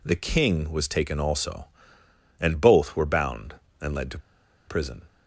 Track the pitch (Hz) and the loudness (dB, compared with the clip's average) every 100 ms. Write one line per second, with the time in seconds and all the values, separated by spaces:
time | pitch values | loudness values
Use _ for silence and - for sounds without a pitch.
0 | 80 87 - 165 139 82 78 80 71 82 | -2 -2 0 2 2 0 -2 -4 -2 -2
1 | 76 73 73 73 - - - _ - - | -2 -2 -2 -2 -6 -10 -18 _ -20 -20
2 | _ _ _ _ 85 78 120 92 69 80 | _ _ _ _ -2 6 8 8 4 -4
3 | 76 80 69 58 50 - _ _ 73 71 | 0 0 -2 -6 -14 -18 _ _ -6 -6
4 | 65 69 _ _ _ _ _ 85 69 58 | -8 -10 _ _ _ _ _ -4 -4 -10
5 | - _ | -18 _